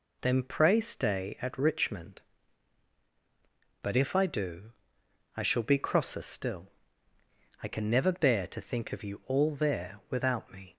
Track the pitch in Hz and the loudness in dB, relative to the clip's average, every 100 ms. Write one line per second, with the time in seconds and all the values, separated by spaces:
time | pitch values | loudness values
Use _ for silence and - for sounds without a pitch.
0 | _ _ 127 131 127 - 156 220 214 - | _ _ 2 2 0 2 4 4 2 0
1 | 117 95 95 - 127 - 151 156 - 95 | 0 0 -4 -6 -6 2 0 2 -4 -4
2 | 82 - _ _ _ _ _ _ _ _ | -8 -16 _ _ _ _ _ _ _ _
3 | _ _ _ _ _ _ _ _ - 110 | _ _ _ _ _ _ _ _ -2 0
4 | 139 190 190 113 92 85 107 _ _ _ | 2 2 0 0 -4 -6 -14 _ _ _
5 | _ _ _ - 104 123 110 139 - 165 | _ _ _ -4 0 0 2 2 4 0
6 | - - - - 127 90 98 _ _ _ | 0 -6 -6 -4 -4 -6 -10 _ _ _
7 | _ _ _ _ _ _ 110 - 107 120 | _ _ _ _ _ _ -8 -4 2 2
8 | 160 175 139 110 90 - - 120 113 101 | 2 2 2 2 -2 -8 -6 -6 -4 -6
9 | 104 101 - 135 151 143 151 104 90 104 | -6 -8 -2 2 2 2 0 0 -4 -12
10 | _ 127 131 120 - 92 95 | _ -2 0 -2 -6 -16 -16